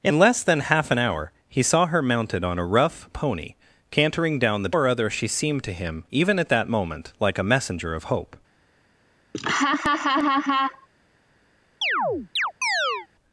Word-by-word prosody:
In 150 Hz, -, +3 dB
less 230 Hz, +7 st, +6 dB
than 165 Hz, -6 st, +3 dB
half 155 Hz, -1 st, +2 dB
an -, -, +2 dB
hour, 90 Hz, -9 st, -1 dB, 0.2 s
he 130 Hz, -, -1 dB
saw 165 Hz, +8 st, +4 dB
her 170 Hz, -1 st, +1 dB
mounted 115 Hz, -, -1 dB
on 90 Hz, 0 st, -2 dB
a 90 Hz, -, -2 dB
rough -, -, +1 dB
pony, -, -, -5 dB, 0.3 s
cantering 155 Hz, 0 st, +1 dB
down 105 Hz, -5 st, +1 dB
the 95 Hz, -3 st, -1 dB
or 130 Hz, -, +3 dB
other, 120 Hz, -3 st, +1 dB
she 115 Hz, +2 st, -3 dB
seemed 145 Hz, +3 st, -1 dB
to 105 Hz, -, -6 dB
him, 85 Hz, -4 st, -8 dB
even 175 Hz, +7 st, +2 dB
at 165 Hz, -, -1 dB
that 115 Hz, -2 st, +2 dB
moment, 95 Hz, -9 st, -4 dB
like -, -, 0 dB
a -, -, 0 dB
messenger 90 Hz, -11 st, 0 dB
of 80 Hz, -, -8 dB
hope. -, -, -5 dB
120 Hz, 145 wpm, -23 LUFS, 95-155 Hz, 0.3 s, less